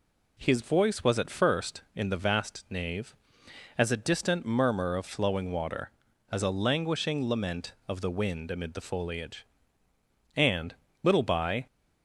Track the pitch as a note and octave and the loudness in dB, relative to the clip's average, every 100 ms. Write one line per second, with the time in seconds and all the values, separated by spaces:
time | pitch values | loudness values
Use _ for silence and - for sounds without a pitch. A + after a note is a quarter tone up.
0 | _ _ _ _ - B2 - D#3+ G#3+ G3 | _ _ _ _ 2 2 4 2 2 2
1 | B2 A#2 - - F3 A#2 - - _ - | 2 2 -2 2 2 2 -4 -12 _ -4
2 | G2+ F#2+ G2+ G#2+ - - - F#2 F2 F2 | -2 0 2 2 0 -14 -8 -6 -4 -6
3 | A#2 _ _ _ - - - - A#2 A#2 | -8 _ _ _ -20 -20 -10 0 2 2
4 | B2+ E3+ - F3 A2+ A#2 C3 G2+ F2+ F2+ | 0 0 0 -2 0 2 2 2 0 -2
5 | - - G2+ G2 F#2 F2 D#2+ - - _ | -4 0 0 0 -2 -4 -4 -6 -10 _
6 | _ _ _ G2+ G2 F#2+ A2 D3+ E3 D#3+ | _ _ _ -2 0 0 0 0 -2 -2
7 | - D3+ B2 A#2 F#2+ F2 - _ - F#2 | -2 0 0 0 0 -4 -8 _ -8 -4
8 | F#2+ F2+ G#2 E2 E2 F2 E2 E2 - F#2 | -2 0 -2 -2 -6 -6 -6 -8 -6 -6
9 | E2+ E2+ D#2+ - - _ _ _ _ _ | -4 -6 -8 -14 -20 _ _ _ _ _
10 | _ _ _ - D3 F2 E2 - _ _ | _ _ _ 0 2 2 -6 -12 _ _
11 | E3+ F#3+ G#2 E2 E2 G#2+ - _ _ _ | 4 4 4 0 0 -4 -6 _ _ _